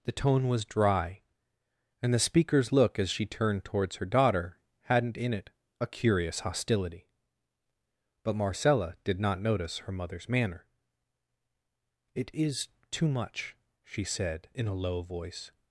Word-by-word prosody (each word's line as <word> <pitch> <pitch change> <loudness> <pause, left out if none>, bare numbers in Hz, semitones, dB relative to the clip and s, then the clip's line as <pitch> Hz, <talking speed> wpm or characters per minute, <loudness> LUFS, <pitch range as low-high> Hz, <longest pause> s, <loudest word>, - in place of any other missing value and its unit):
The 120 - -3
tone 135 +1 +3
was 120 -4 +1
dry, 100 -4 +2 0.8
and 120 0 +2
the 120 - +5
speaker's 135 +1 +4
look 135 -4 +5
as 100 -4 0
she 110 - 0
turned 105 -2 -1
towards 95 -2 -2
her 100 - -5
daughter 95 -6 +3 0.2
hadn't 120 -2 +2
in 120 0 -1
it 100 -4 -6 0.3
a - - 0
curious 90 -8 +1
hostility; 95 -6 -2 1.1
but 110 -1 -1
Marcella 100 - +2
did 100 -2 -1
not 100 -3 0
notice 100 -6 -1
her - - -11
mother's 90 -1 -8
manner. 115 -8 0 1.5
"It 125 - -4
is 150 -4 -1 0.2
too 165 - +1
much," 125 -8 -4 0.3
she - - -6
said 80 +2 -3
in 120 -4 -3
a 100 - -3
low 90 -1 -3
voice. 85 -1 -9
105 Hz, 145 wpm, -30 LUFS, 90-120 Hz, 1.5 s, the